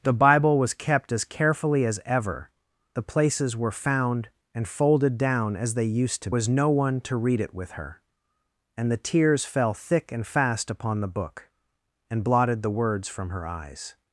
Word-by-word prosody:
The 130 -2 +3
Bible 145 +4 +7
was 125 -4 +1
kept 140 -5 -1
as 115 -2 0
carefully 155 -3 +1
as 110 -3 -2
ever, 120 -8 -3 0.5
the - - -4
places 145 -5 0
were 115 -1 -2
found 120 -1 -1 0.3
and 115 -2 -4
folded 145 +5 +3
down 120 -5 0
as 115 +2 -3
they 115 0 0
used 125 -3 -1
to - - -7
was 120 -2 +1
no 140 +4 +3
one 135 -2 +1
to 130 +1 -5
read 120 +1 +1
it 110 - -5
with 90 -1 -10
her; - - -13 0.7
and 120 +1 -2
the 115 - 0
tears 155 +2 +2
fell 120 -6 0
thick 165 +7 -2
and 115 -2 -6
fast 125 -5 0
upon 110 0 -4
the 100 -3 -6
book, - - -8 0.6
and 115 -1 -3
blotted 120 -2 +2
the 110 - -1
words 105 -3 -2
from 95 -2 -8
her 90 -2 -8
eyes. 80 -5 -11
120 Hz, 185 wpm, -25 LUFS, 110-140 Hz, 0.7 s, Bible